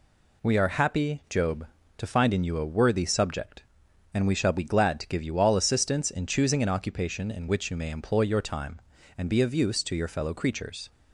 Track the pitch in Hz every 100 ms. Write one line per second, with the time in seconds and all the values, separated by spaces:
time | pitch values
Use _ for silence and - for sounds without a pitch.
0 | _ _ _ _ 117 107 95 113 147 151
1 | 147 147 _ 95 85 78 80 _ _ -
2 | 107 123 123 98 87 82 78 87 123 95
3 | 87 - 95 78 - - _ _ _ _
4 | _ 101 98 95 98 87 78 104 101 76
5 | - 87 78 85 104 101 - 131 - 139
6 | - - 90 - 139 143 107 92 - -
7 | 87 - 101 101 85 101 - 85 80 78
8 | - 107 107 107 - 78 71 80 - _
9 | - - 87 110 127 147 110 - - 85
10 | 82 - 78 85 143 - - - - _
11 | _